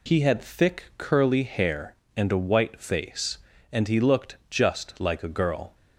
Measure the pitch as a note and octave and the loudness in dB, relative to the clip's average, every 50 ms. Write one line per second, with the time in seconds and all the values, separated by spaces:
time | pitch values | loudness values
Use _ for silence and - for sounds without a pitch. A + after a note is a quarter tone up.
0 | _ - E3+ D#3 C#3+ C#3+ B2 A2+ - - - - E3+ F3+ F3+ - - - _ - | _ 2 0 2 4 2 2 0 -4 -14 0 0 0 0 0 -4 -20 -20 _ -14
1 | - - D3+ C#3 C#3 C3 C3 C3 C3 - - - F#2+ E2+ D2+ D2 - - _ _ | -4 0 2 4 4 4 2 0 -2 -2 -2 0 0 0 0 -4 -8 -12 _ _
2 | _ _ _ A2 G#2 F#2+ G2 F#2 F#2 F#2 G#2 A2 A2+ - - - - - G2 D#2+ | _ _ _ -2 0 0 0 0 0 2 2 2 2 0 -6 -18 -6 -4 -2 -2
3 | - - - - - - - - - _ _ - _ _ - A2+ G#2+ G2+ A2+ A2+ | -2 -6 -8 -8 -8 -8 -8 -10 -16 _ _ -20 _ _ -2 -2 0 0 2 2
4 | A#2 C3+ C#3 B2+ - - - _ _ _ - - B2 F#2 - - - - - - | 4 4 2 2 0 -10 -20 _ _ _ 0 2 2 2 2 -2 -12 -14 -10 -4
5 | F#2 F2 E2+ E2 - E2 D2+ - F#2 F2 D#2+ D2+ D#2+ - _ _ _ _ _ | -2 -2 -2 -2 -6 -8 -2 -2 -2 -2 -2 -6 -10 -16 _ _ _ _ _